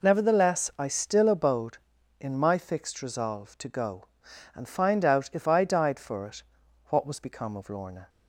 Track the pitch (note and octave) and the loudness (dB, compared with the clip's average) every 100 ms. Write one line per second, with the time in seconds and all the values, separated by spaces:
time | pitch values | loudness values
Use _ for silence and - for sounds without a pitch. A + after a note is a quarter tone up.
0 | F#3+ G3+ A3 G#3+ F3+ F3 - - C#3 - | 4 4 4 6 4 2 -6 -6 -4 -4
1 | - G#3 G#3+ F#3+ D3 B2 A2+ - _ _ | 0 4 4 4 2 0 -4 -12 _ _
2 | _ _ C#3 C3+ D#3 F3+ - D#3+ - - | _ _ -8 0 2 2 -2 -8 -6 -10
3 | C3 A#2 A2+ G#2 G2+ - C3 B2+ A2+ F#2 | -10 -6 -4 -6 -12 -14 -10 -6 -6 -6
4 | - _ - - - - B2 - F#3+ G#3 | -18 _ -20 -20 -18 -16 -10 -2 0 2
5 | E3+ C#3 C#3 E3 D#3+ E3+ F#3+ F3+ D3+ C3+ | 4 4 0 -6 2 2 2 0 0 -2
6 | - G#2 G#2 - _ _ _ _ _ D3 | -8 -8 -8 -14 _ _ _ _ _ -2
7 | C#3+ D3 B2+ - A2+ G#2 G2 G2+ F#2+ F2+ | -2 -10 -12 -10 -8 -8 -10 -10 -10 -14
8 | F#2 _ | -20 _